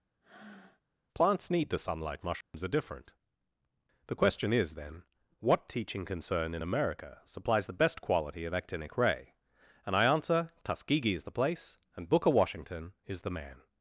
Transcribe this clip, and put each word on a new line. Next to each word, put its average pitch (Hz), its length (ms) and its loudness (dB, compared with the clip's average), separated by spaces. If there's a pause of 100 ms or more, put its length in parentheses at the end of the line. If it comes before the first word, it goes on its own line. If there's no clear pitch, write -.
(1120)
Plants 185 380 2
need 170 180 0
the 87 100 0
sunlight 80 440 -4
mushrooms 85 400 -6
are 92 100 -2
different. 76 380 -4 (960)
The - 80 -4
question 123 380 2
is, 87 220 2
then, 76 280 -12 (360)
what 123 300 2
teaching 101 360 -4
concern 82 480 -2
in 82 100 -4
America 85 640 -4
supplies 110 420 0
the 92 120 -12
best - 220 2
quality 82 440 0
of 82 80 -2
actinic 85 440 -4
ray? 87 360 2 (520)
And 95 100 0
I 104 100 6
answer, 165 440 2 (160)
Tuskegee 113 500 0
is 78 80 -6
the - 80 -10
place, - 460 -2 (180)
and 85 140 -10
Booker 165 220 6
Washington 87 600 2 (120)
is 95 160 -6
the 95 100 -6
man. 69 360 -8 (140)